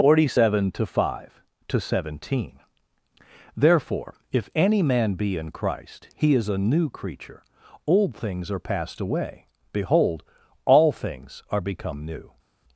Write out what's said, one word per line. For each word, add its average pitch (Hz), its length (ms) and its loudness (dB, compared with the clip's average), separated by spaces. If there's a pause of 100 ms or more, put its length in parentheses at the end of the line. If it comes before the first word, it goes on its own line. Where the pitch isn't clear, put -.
Forty 151 360 4
seven 104 360 4
to - 140 -4
five - 560 -4 (260)
to - 140 -2
seventeen 87 800 -6 (960)
Therefore 131 580 2 (160)
if - 240 0
any 202 260 2
man 120 340 2
be 98 200 -2
in 80 160 -6
Christ, - 640 -6
he 151 200 2
is 113 120 0
a 101 100 -2
new 135 320 2
creature: - 540 -12 (420)
old 180 300 2
things 90 340 -4
are 98 120 -2
passed 85 400 -4
away; 107 460 -6 (260)
behold, 101 500 0 (400)
all 151 300 6
things - 560 -10
are 104 120 -2
become 82 440 -6
new. 78 280 -10 (420)